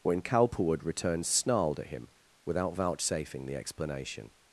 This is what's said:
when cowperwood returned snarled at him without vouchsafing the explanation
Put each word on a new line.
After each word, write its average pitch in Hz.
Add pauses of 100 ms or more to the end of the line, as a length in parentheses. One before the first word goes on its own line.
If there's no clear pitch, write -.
when 87
cowperwood 92
returned 82
snarled 85
at -
him 60 (360)
without 87
vouchsafing 80
the 67
explanation 65 (220)